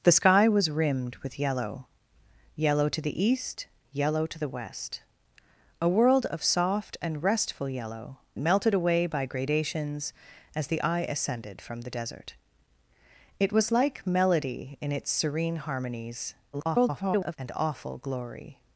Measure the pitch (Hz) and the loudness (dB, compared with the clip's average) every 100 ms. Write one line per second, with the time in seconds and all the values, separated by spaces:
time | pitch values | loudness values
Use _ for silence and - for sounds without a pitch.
0 | 180 160 190 190 220 208 156 151 156 131 | 6 6 6 6 6 4 2 2 2 0
1 | 123 - 135 - 143 127 107 101 - _ | -2 -6 -8 -2 -2 0 -2 -6 -14 _
2 | _ _ _ _ _ - 151 147 147 - | _ _ _ _ _ 0 2 4 2 0
3 | 147 - 208 254 - - - _ _ 135 | -2 2 2 2 -2 -12 -14 _ _ -2
4 | 143 156 160 156 147 131 104 - - - | 0 0 -2 -4 -6 -4 -8 -10 -10 -12
5 | _ _ _ _ _ _ _ _ 175 190 | _ _ _ _ _ _ _ _ 2 4
6 | 247 269 - 165 - 175 180 208 - - | 6 6 2 -2 0 0 0 0 -4 -8
7 | 170 151 175 220 - - 139 131 113 113 | -6 0 0 0 -2 -4 -4 -4 -6 -8
8 | 110 135 _ - 156 196 226 196 170 170 | -12 -14 _ -2 2 4 4 2 4 2
9 | 175 147 135 131 135 151 156 160 147 147 | 2 -2 -2 -2 0 0 0 -4 -4 -4
10 | - - - - _ 156 143 165 156 175 | -8 -12 -20 -20 _ -6 -2 0 0 0
11 | - 151 - 117 107 92 - 117 120 120 | -2 -4 -4 -4 -8 -12 -10 -8 -6 -6
12 | 117 - - - _ _ _ _ _ _ | -6 -10 -16 -20 _ _ _ _ _ _
13 | _ - - _ 196 214 - 233 285 - | _ -20 -20 _ 2 2 2 2 2 -2
14 | 190 180 185 170 139 120 131 143 143 143 | -2 2 4 4 0 -6 -10 -6 -4 -4
15 | - - 151 151 165 165 151 131 127 117 | -2 -2 -2 0 -2 -2 -4 -4 -4 -6
16 | 117 117 - - _ 143 165 160 247 240 | -8 -10 -12 -14 _ -6 0 2 2 0
17 | 190 202 175 - 127 - 156 143 135 131 | 0 0 -2 -6 -8 -2 -2 -2 -8 -6
18 | 135 127 120 123 - 139 _ | -4 -4 -4 -10 -14 -18 _